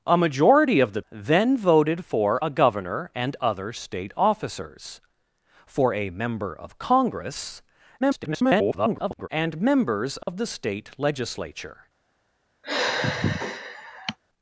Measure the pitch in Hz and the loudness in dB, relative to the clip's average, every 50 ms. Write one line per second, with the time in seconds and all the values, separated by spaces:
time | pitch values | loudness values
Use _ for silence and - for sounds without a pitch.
0 | _ - 170 175 175 160 135 135 156 196 269 294 311 262 220 139 127 107 98 107 | _ 2 2 4 4 2 4 4 6 8 8 8 6 6 6 4 4 4 0 -6
1 | - _ - 107 101 107 151 180 220 247 269 247 202 180 160 156 151 151 165 170 | -6 _ -14 -10 0 2 2 4 4 2 0 2 4 6 6 6 6 4 0 -4
2 | - _ - 113 104 101 110 127 156 160 135 160 147 123 98 101 92 87 101 131 | -4 _ -2 0 2 2 2 0 -2 -2 2 4 4 4 4 0 -6 -4 -6 -6
3 | - 107 _ 123 123 131 - - 131 117 104 92 95 107 117 - - - - 92 | -8 -8 _ -4 -4 -4 -4 -2 -2 -2 -2 -2 -6 -8 -8 -10 -12 -8 -6 -6
4 | 92 104 - - 180 214 208 - - 113 - - 87 76 69 - - - - - | -6 -6 -2 0 2 2 2 0 -6 -10 -8 -10 -12 -12 -14 -18 -18 -20 -20 -20
5 | _ _ _ _ _ _ _ _ _ _ _ _ _ _ - - 135 120 98 104 | _ _ _ _ _ _ _ _ _ _ _ _ _ _ 0 2 2 2 2 0
6 | 104 95 85 92 117 120 117 104 104 92 78 - 85 90 - _ - - 247 262 | -4 -4 -4 -4 -4 -4 -4 -4 -6 -8 -8 -12 -16 -18 -16 _ 0 2 2 4
7 | 262 185 117 85 85 110 143 - - - - - _ _ _ _ _ _ _ _ | 4 0 -4 -6 -8 -8 -10 -10 -12 -14 -16 -18 _ _ _ _ _ _ _ _
8 | 254 277 269 - - - 156 - 247 262 262 - 202 208 208 - 208 233 190 - | 0 0 0 -2 -4 -6 -2 0 2 4 4 4 2 0 0 0 0 -2 0 -2
9 | - 202 180 - - - - 156 160 165 151 156 196 262 285 269 208 127 107 101 | -4 -8 -6 -8 -10 -6 -2 -2 -2 -2 -2 0 2 2 4 4 2 2 0 -2
10 | 113 139 - - - - 175 185 233 208 - - - 117 101 104 - - - - | -2 -4 -6 -6 -8 -8 -6 -6 -6 -6 -6 -6 -4 -4 -4 -4 -8 -14 -8 -2
11 | 139 143 147 127 120 - - - 87 76 - - - 78 - - _ _ _ _ | -2 -2 0 -2 -6 -8 -6 -8 -10 -10 -10 -14 -14 -16 -16 -18 _ _ _ _
12 | _ _ _ _ _ _ _ _ _ _ _ _ _ - - - - - - - | _ _ _ _ _ _ _ _ _ _ _ _ _ -6 -4 -2 -2 -2 -2 -2
13 | - - - - - - - - - - - - - - - - - - - - | -2 -2 -2 0 -2 -2 -2 -2 -6 -8 -10 -12 -14 -16 -16 -18 -18 -18 -20 -14
14 | - - - _ _ _ _ _ | -14 -14 -14 _ _ _ _ _